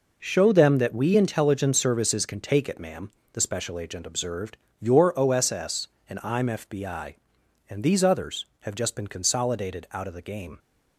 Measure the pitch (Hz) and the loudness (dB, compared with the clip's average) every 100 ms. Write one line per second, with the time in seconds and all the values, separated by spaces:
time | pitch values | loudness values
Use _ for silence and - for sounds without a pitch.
0 | _ _ - - 208 185 147 139 120 113 | _ _ -2 4 6 8 8 6 2 0
1 | 147 208 185 - 147 139 139 135 131 117 | 4 4 4 2 2 4 2 2 2 0
2 | 110 110 - 104 - 143 120 - 82 80 | 0 -2 -4 -8 0 0 0 -10 -12 -12
3 | 101 _ _ - - 92 - 85 82 90 | -16 _ _ -6 -4 -4 -6 -10 -10 -12
4 | 82 82 87 85 107 - _ _ 110 131 | -10 -8 -6 -6 -8 -12 _ _ 4 6
5 | 175 131 135 127 - 98 80 - - _ | 6 2 0 2 -2 -4 -8 -8 -10 _
6 | _ 98 104 120 127 110 - 98 95 82 | _ -10 -4 -2 -2 -4 -10 -10 -8 -8
7 | 76 - _ _ _ _ _ 101 131 196 | -12 -16 _ _ _ _ _ -4 0 2
8 | 185 185 73 - - _ - 101 117 - | 2 0 -4 -10 -14 _ -12 -6 -6 -6
9 | 101 92 90 127 123 113 95 90 - 98 | -10 -4 -2 0 -2 -2 -6 -8 -10 -10
10 | 95 87 87 104 87 69 _ _ _ | -10 -12 -12 -12 -12 -16 _ _ _